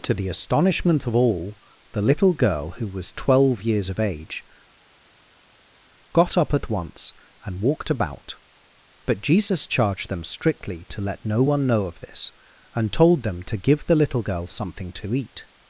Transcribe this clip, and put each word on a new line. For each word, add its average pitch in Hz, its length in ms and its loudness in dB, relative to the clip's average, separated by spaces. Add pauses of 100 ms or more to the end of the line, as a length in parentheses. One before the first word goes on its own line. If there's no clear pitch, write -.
To 113 120 2
the 95 140 -4
astonishment 160 760 2
of 113 100 -2
all, 104 440 2 (320)
the 107 100 -2
little 156 320 4
girl 87 380 0
(who 110 180 -8
was 92 220 -6
twelve 131 500 2
years 104 260 0
of 95 120 -4
age) 85 440 -4 (1700)
got 175 240 4
up 151 160 2
at - 160 -2
once 87 420 -4 (320)
and 92 160 -6
walked 131 300 -2
about. 98 480 -4 (680)
But 110 160 -2
Jesus 185 480 2
charged 104 400 0
them 87 160 -6
strictly - 600 -2
to - 160 -8
let 101 240 -6
no 110 180 2
one 143 240 2
know 110 220 2
of - 120 -12
this, - 320 -10 (440)
and 113 160 0
told 165 320 4
them 90 180 -4
to 101 160 -6
give 147 300 0
the 170 80 4
little 143 260 0
girl 87 240 -4
something 90 480 -8
to 101 220 -4
eat. - 320 -8 (220)